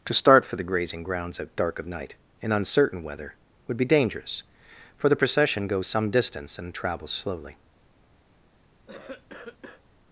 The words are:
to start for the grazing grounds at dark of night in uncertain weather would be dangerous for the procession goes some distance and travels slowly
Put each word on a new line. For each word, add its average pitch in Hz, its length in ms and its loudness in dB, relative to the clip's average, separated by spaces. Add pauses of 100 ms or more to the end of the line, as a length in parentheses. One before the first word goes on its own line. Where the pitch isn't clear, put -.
to - 80 -2
start 135 300 8
for - 100 -8
the 90 80 -4
grazing 87 400 -4
grounds 87 360 -6
at 78 160 -10
dark 85 220 -2
of 80 80 -8
night 82 300 -10 (260)
in 110 100 -2
uncertain 101 520 2
weather 73 320 -10 (320)
would 120 100 -4
be 127 80 0
dangerous 135 560 0 (560)
for 147 120 2
the 143 60 6
procession 135 520 2
goes 95 200 -2
some 107 280 0
distance 87 440 0
and 87 160 -10
travels 85 380 -6
slowly 80 480 -6 (2500)